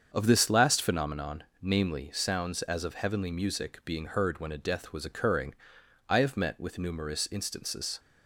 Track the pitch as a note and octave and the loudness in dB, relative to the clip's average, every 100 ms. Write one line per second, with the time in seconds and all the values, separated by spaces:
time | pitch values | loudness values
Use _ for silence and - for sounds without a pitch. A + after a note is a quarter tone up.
0 | _ G#2 G#2+ A#2 - G#2+ C#3 - - E2+ | _ 2 6 6 8 6 6 6 2 0
1 | D2+ D2 D2 D#2 - _ F#2 G2 F#2+ D2 | -2 -4 -6 -8 -12 _ 2 4 4 -2
2 | D2 - - F#2 F2 F2 - E2+ E2 - | -6 -4 0 0 -2 -4 -4 -4 -4 -4
3 | G2+ G#2 F#2 E2+ G2 - - - - D#2+ | -2 -2 -2 0 -2 -2 -6 -10 -6 -6
4 | D#2 - F#2 D#2 D#2 D2+ F2+ F2+ - D#2 | -2 0 0 -2 -8 -4 -4 -4 -6 -10
5 | - - A#2 E2 C2+ - - - _ _ | -8 -2 0 0 -2 -12 -20 -20 _ _
6 | - A2 C3+ G#2 E2+ - F2 - F2 E2 | 0 2 2 2 -2 -2 -8 -4 -4 -4
7 | D2+ D2+ - G#2 - - - - - - | -6 -4 -4 -4 -6 -8 -8 -6 -6 -8
8 | _ _ | _ _